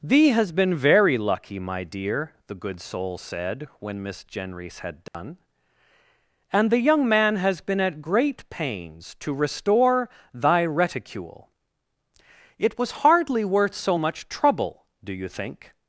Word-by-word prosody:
'Thee 295 +4 +6
has 225 -7 +2
been 185 +2 +2
very 150 +1 +6
lucky, 105 -2 -4
my 95 0 -6
dear,' 100 - -5
the 105 - -10
good 95 -2 -9
soul 90 -1 -7
said 95 +16 -7
when 100 -1 -8
Miss 100 -3 -9
Jenrys 90 -2 -10
had - - -11
done, 145 - -14 1.1
'and 210 +3 +4
the 235 +2 +3
young 290 -1 +4
man 215 -1 +4
has 190 -3 -1
been 195 0 -1
at 180 -6 -2
great 240 - 0
pains 85 - -8
to 150 - -5
restore 220 - +2 0.2
thy 170 +8 +3
reticule. 175 +3 -4 1.1
It 220 - 0
was 245 +3 -4
hardly 295 -7 +5
worth 200 0 +2
so 185 -3 -1
much 160 -1 -3
trouble, 290 -1 0 0.2
do 100 - -9
you 95 0 -8
think?' - - -11
170 Hz, 145 wpm, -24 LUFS, -, 1.1 s, Thee